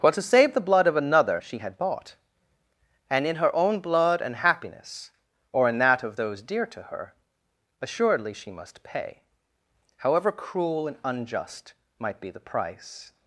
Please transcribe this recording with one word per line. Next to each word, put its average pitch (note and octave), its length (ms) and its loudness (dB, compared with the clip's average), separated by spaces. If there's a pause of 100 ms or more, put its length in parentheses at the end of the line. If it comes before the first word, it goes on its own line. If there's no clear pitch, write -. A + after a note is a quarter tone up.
Well, D3+ 120 6
to G3+ 80 -4
save C4 340 4
the G3 120 -2
blood F#3 200 4
of D#3 100 2
another C#3+ 440 2
she - 160 -12
had G2+ 200 -10
bought, E3+ 380 -6 (920)
and C3+ 160 0
in D#3+ 100 -2
her D#3 180 2
own G3 260 2
blood E3+ 420 2
and A#2+ 140 -6
happiness, - 760 -2 (400)
or B2+ 160 4
in A#2 120 2
that B2+ 240 6
of G#2+ 120 -8
those G#2+ 260 -4
dear G#3 280 -4
to - 160 -16
her, - 300 -12 (680)
assuredly C3 500 0
she G2+ 200 -14
must F2 320 -16
pay, - 380 -8 (760)
however F3 320 2
cruel E3 560 -4
and C#3+ 180 -8
unjust A#2 680 -6 (240)
might G#2+ 220 -6
be F#2+ 100 -10
the - 160 -18
price. - 680 -8 (140)